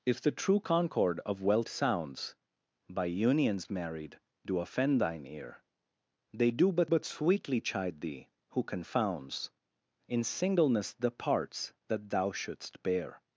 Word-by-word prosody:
If 125 -1 +1
the 150 - +3
true 195 +6 +3
concord 165 - +2
of 100 -2 -3
well 105 +4 +4
sounds, 85 - -2 0.5
By 90 -1 -2
unions 105 - +2
married, 80 -6 -6 0.3
do 95 -2 0
offend 130 +7 +2
thine 80 -5 -1
ear, 65 -4 -12 0.7
They 120 0 +3
do 185 +11 +5
but 170 -2 +2
but 165 0 +2
sweetly 150 - +1
chide 90 -6 -3
thee, 75 -6 -7 0.2
who - - -1
confounds 90 - -2 0.6
In 120 -1 0
singleness 155 - +2
the 120 0 0
parts 120 - -2
that 105 -2 -3
thou 95 +1 +1
shouldst - - -7
bear. 90 -1 -2
105 Hz, 140 wpm, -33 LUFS, 85-135 Hz, 0.7 s, do